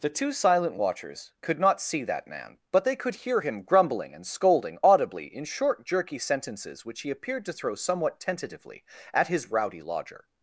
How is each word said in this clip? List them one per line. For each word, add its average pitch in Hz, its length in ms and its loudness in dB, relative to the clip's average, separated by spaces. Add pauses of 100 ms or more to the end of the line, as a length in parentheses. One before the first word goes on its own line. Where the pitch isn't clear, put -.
The 147 80 -2
two 277 240 -4
silent 180 440 2
watchers 90 640 -4
could 156 180 -2
not 190 200 4
see 147 260 -4
that 80 220 -4
man, 64 300 -14 (140)
but 185 140 4
they 262 100 2
could 247 180 -4
hear 247 280 -2
him 117 200 -4
grumbling 113 540 4
and 87 100 -18
scolding 110 560 2
audibly 117 440 6
in 120 180 -10
short 254 420 -2
jerky 175 340 -4
sentences 113 680 -4
which 113 160 -10
he 143 100 -6
appeared 247 360 -6
to 165 60 -6
throw 117 220 -4
somewhat 175 460 -2
tentatively - 640 -8 (280)
at 160 140 4
his 156 240 -2
rowdy 104 300 0
lodger. 78 480 -8 (140)